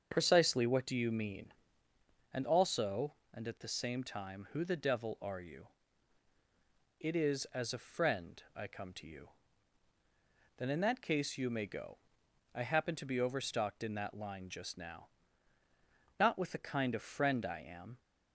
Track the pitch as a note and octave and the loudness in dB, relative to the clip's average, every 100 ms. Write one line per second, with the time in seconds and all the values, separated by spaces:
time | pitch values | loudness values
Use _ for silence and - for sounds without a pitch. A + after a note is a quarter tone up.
0 | _ - - F3+ D#3 B2+ A#2+ C3 - B2+ | _ 2 8 8 8 4 4 4 2 0
1 | A#2 A2+ G#2+ G2 - - _ _ _ _ | 2 2 -2 -4 -12 -20 _ _ _ _
2 | _ _ _ C3 C3+ E3 F#3 - G#2 G2 | _ _ _ -4 4 6 6 2 0 0
3 | D3 - _ A#2 A#2 A2 - - A#2+ B2 | -2 -6 _ -8 -6 -6 -6 -4 -2 -2
4 | B2+ G#2+ F#2+ G2 G2 D3 F3 E3+ C#3 A#2+ | -4 -6 -8 -8 -6 -4 -2 0 2 2
5 | A#2 - G2+ F#2+ F2 C#2+ - _ _ _ | 0 -4 -4 -6 -8 -14 -16 _ _ _
6 | _ _ _ _ _ _ _ _ _ _ | _ _ _ _ _ _ _ _ _ _
7 | D#3 E3+ D3+ C3+ - B2+ A#2+ B2 - - | 0 2 2 2 -2 -4 -2 -4 -8 0
8 | E3 G2+ E2+ F2 - - G#2+ - F#2+ F#2 | 2 2 -4 -16 -16 -10 -10 -8 -10 -10
9 | D#2+ D2+ - _ _ _ _ _ _ _ | -12 -14 -16 _ _ _ _ _ _ _
10 | _ _ _ _ _ - B2+ D3+ G#3 B3+ | _ _ _ _ _ -6 -2 2 0 0
11 | - D3+ C#3+ - B2+ A#2 G#2 D2 G1+ - | 2 2 2 -2 0 0 -2 -6 -8 -14
12 | _ _ _ _ _ A#2+ A#2+ D#3 E3 D#3+ | _ _ _ _ _ -6 0 0 0 -6
13 | C3+ B2+ B2 C3+ - A#2+ G#2 _ A2 G#2 | -2 0 0 0 -2 0 -2 _ -4 -2
14 | G2+ G#2 G#2 G2 F#2 F#2 F2+ - E2+ E2 | -4 -6 -8 -8 -10 -10 -10 -10 -10 -12
15 | - _ _ _ _ _ _ _ _ _ | -16 _ _ _ _ _ _ _ _ _
16 | _ _ G#3+ - F3+ - - C#3+ C3 A2+ | _ _ 2 4 -4 -4 -2 0 2 0
17 | - - C#3+ C3 F#2+ E2+ C#2 F2 F#2 B2 | -4 2 4 4 0 -6 -8 -12 -12 -16
18 | _ _ _ | _ _ _